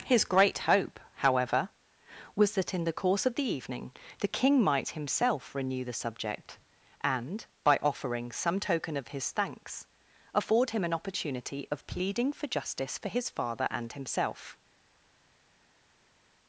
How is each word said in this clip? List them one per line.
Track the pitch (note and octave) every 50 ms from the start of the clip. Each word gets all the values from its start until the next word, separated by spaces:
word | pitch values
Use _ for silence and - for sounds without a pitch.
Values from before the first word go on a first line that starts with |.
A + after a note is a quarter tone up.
| -
His | - C4 G#3+ -
great | - - F#3 G3 - - -
hope, | - - F#3 G3+ D3+ - _ - - - _
however, | - - C#3 C3 B2+ B2+ A#2+ - B2+ E3+ - _ _ _ _ _ _ _ - - - - - _
was | - G#3 G3 -
that | G3 F3+ - -
in | F3+ E3
the | E3 D#3+
course | - - F3+ G3 G3+ -
of | B3+ A#3
the | - C#4
evening | B3+ E3+ C3 - - B2+ B2 B2+ B2+ _ - - - - _
the | -
king | - - - - C#4 C#4+ C4+
might | G#3 D#3 C#3+ C3+ - -
himself | - D#3+ D3 C#3 - - A#3+ B3+ F#3+ C3+ - - -
renew | C#3 C3 C3 C3 B2+ B2+
the | B2 A#2+
subject, | - - A#2 A2+ - - G#2+ G2 - - - - - _ _ _ _ _ _ - _
and, | - D3 C3 B2 A#2 C#3 F#3 A3 - _ _ _ _
by | D3 C#3+ - -
offering | D3 C3+ - - B2+ A#2+ A#2+ A#2+ A#2+
some | - - - E3+ F3 G3
token | - - F3 E3 - E3 D3+
of | C#3+ B2+ -
his | - C#3 - -
thanks, | - - G3+ E3+ B2+ - _ - - - - _ _ _ _ _ _ _ _ - -
afford | G#3 - - A3 A#3 B3+ B3
him | - A3 F3+
an | E3 E3+
opportunity | D#3+ - G3 F#3 - - D#3 C3 B2 - - C#3+ C#3 - -
of | D3+ - -
pleading | - - E3 F#3 F#3+ G3 A#3 B3 C#4 C#4+
for | - -
justice | B3+ - D3 - - - - C3+ C3 -
for | - - -
his | - B3 A#3 -
father | _ - C3 A#2+ A#2 - C3 -
and | - B2 A#2 A2+ -
himself. | C#3 C3+ - - F#3+ D#3 A2+ - - - - - _ _ _ _ _ _ _ _ _ _ _ _ _ _ _ _ _ _ _ _ _ _ _ _ _ _ _ _ _ _ _ _ _ _ _ _ _ _